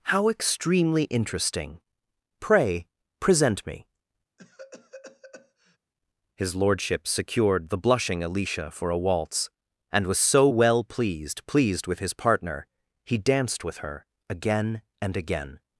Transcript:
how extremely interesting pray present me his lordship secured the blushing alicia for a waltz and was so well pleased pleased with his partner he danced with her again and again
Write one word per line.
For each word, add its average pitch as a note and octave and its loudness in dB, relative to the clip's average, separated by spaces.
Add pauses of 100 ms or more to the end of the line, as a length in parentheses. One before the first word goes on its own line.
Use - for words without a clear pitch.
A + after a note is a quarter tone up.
how G3+ 2
extremely D#3+ 2
interesting F2 -4 (600)
pray A2 2 (320)
present D3+ 2
me - -12 (2500)
his F#2 -4
lordship F#2+ 0
secured G2 0
the G2+ -4
blushing G2+ 0
alicia F2 -4
for - -6
a F2 0
waltz F2 -2 (420)
and G2+ 0
was F#2+ -2
so C#3 6
well A#2 4
pleased E2 -6
pleased A2+ 2
with F2+ -4
his F#2+ -6
partner F2 -2 (360)
he A#2+ -2
danced C3 0
with E2 -6
her D2 -12 (240)
again G#2+ -2 (200)
and G2 -4
again D2+ -6 (200)